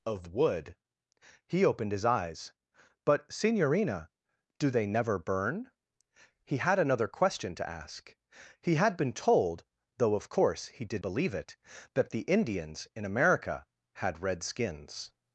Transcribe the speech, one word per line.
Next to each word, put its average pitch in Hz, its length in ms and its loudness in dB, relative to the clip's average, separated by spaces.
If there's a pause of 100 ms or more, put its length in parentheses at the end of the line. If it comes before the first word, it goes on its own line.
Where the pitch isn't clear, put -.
'Of 92 260 -6
wood?' 92 460 0 (680)
He 185 180 0
opened 113 280 2
his 101 140 -2
eyes. 95 480 0 (520)
'But, 147 260 2
signorina, 165 760 0 (480)
do 139 140 2
they 113 160 2
never 107 320 2
burn?' 101 500 -2 (720)
He 147 140 -4
had 180 220 2
another 131 280 2
question 139 460 0
to - 160 -6
ask. - 460 -14 (480)
He 165 140 2
had 185 200 2
been 131 160 0
told 101 500 2 (360)
though 107 160 4
of 101 120 -4
course 127 420 0
he - 160 -10
did 101 180 -6
believe 110 320 -2
it - 240 -10 (360)
that - 180 2
the 117 100 -4
Indians 98 760 -2
in 104 80 -8
America 104 640 0 (300)
had 87 260 -4
red 92 220 -2
skins. - 680 -8 (220)